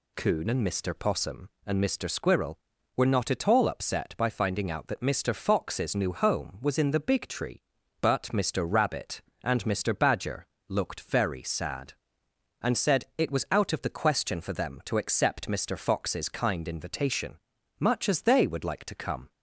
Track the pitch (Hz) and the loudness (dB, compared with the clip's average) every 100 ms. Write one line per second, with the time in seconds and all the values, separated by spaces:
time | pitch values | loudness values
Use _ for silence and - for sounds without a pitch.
0 | _ - 107 82 90 131 98 - 90 85 | _ -2 0 2 2 2 0 0 -6 -2
1 | 104 98 82 62 82 _ - 98 98 - | -2 0 -4 -8 -14 _ -2 2 2 0
2 | 90 - - 160 76 80 _ _ _ - | -6 0 2 4 2 -6 _ _ _ 2
3 | 127 131 117 127 - 254 135 - - 87 | 4 4 2 0 4 4 4 0 -2 -2
4 | - - 113 - 95 92 95 80 - 104 | -4 -2 -2 2 0 2 -2 -4 -6 -4
5 | 127 143 - - - 208 - - 82 101 | -2 0 -2 -2 2 2 0 -4 -2 0
6 | 95 87 214 107 69 95 135 139 143 151 | 0 2 2 2 -4 -4 -2 2 2 2
7 | - 269 - - 67 - _ _ _ _ | 2 0 0 -8 -8 -10 _ _ _ _
8 | 110 131 - 107 95 - 85 107 104 69 | 0 0 0 -2 0 0 2 2 2 -2
9 | - - _ _ - 123 107 104 - 107 | -10 -14 _ _ -2 0 0 0 0 2
10 | 143 113 - 58 - _ _ 98 90 - | 2 2 -2 -8 -14 _ _ -2 -2 -8
11 | - 127 95 65 - - 80 67 67 - | 0 2 2 -2 -6 -4 -4 -4 -10 -20
12 | _ _ _ _ _ _ 120 120 - 135 | _ _ _ _ _ _ 0 2 2 2
13 | - - 160 135 - 160 202 147 - - | 0 -4 -2 -2 0 0 2 -2 -4 0
14 | 156 143 - 87 - 92 80 67 - 110 | 0 2 -2 -4 -4 -4 -4 -6 -2 -2
15 | - - 135 - - 101 - 90 - 107 | 0 0 0 0 -4 -4 -4 -4 0 -2
16 | - 87 78 - 113 90 80 82 87 - | -2 -4 -6 -2 -2 0 -4 -6 -8 -4
17 | 143 - 67 - _ _ _ _ 202 233 | -2 -2 -6 -12 _ _ _ _ -2 0
18 | - 185 - 262 120 80 85 73 - - | -2 0 4 4 4 0 -4 -6 -10 -8
19 | - 67 65 _ | -6 -6 -8 _